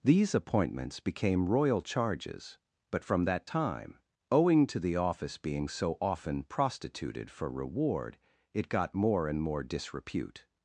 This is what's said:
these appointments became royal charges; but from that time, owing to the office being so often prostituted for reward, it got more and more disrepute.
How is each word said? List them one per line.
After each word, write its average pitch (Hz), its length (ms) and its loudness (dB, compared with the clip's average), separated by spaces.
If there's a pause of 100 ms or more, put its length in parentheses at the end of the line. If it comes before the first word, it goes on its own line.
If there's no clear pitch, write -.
these 185 300 6
appointments 65 640 0
became 92 500 2
royal 127 320 2
charges; - 760 -4 (320)
but - 140 -2
from 90 240 2
that 90 240 -2
time, 90 520 -4 (320)
owing 156 380 6
to - 120 -4
the 87 180 0
office 87 400 -2
being 73 320 -4
so 85 320 -2
often 78 420 -2
prostituted 67 880 -4
for - 200 -6
reward, 67 680 -4 (340)
it 98 160 -4
got 92 260 -2
more 98 320 2
and 78 160 -2
more 76 220 -2
disrepute. - 840 -8 (200)